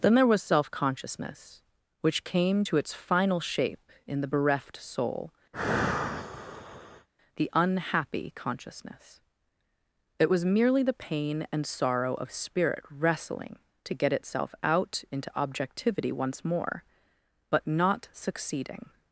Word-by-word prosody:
Then 225 - +8
there 260 +1 +9
was 215 -4 +6
Self 150 -6 +3
consciousness, 135 -2 -4 0.4
which 160 0 +2
came 190 +3 +2
to 165 -6 +1
its 145 - 0
final 180 0 +2
shape - - -2 0.2
in 140 0 -2
the 140 - -2
bereft 145 -1 +1
soul," - - -4 2.0
the 155 - 0
unhappy 170 -3 +1
consciousness"; - - -9 1.0
it 160 - +6
was 180 -2 +3
merely 235 +8 +5
the 260 0 +3
pain 155 -7 -3
and 150 -1 -1
sorrow 125 -1 0
of 130 - -7
spirit 175 -2 -1
wrestling 160 +2 -2 0.2
to - - -4
get - - +2
itself - - -2
out - - +2
into 135 0 -5
objectivity 140 - -1
once 130 0 -4
more, 170 0 -2 0.7
but - - +2
not 175 +6 +2
succeeding. - - -6
160 Hz, 120 wpm, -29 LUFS, 140-185 Hz, 2.0 s, there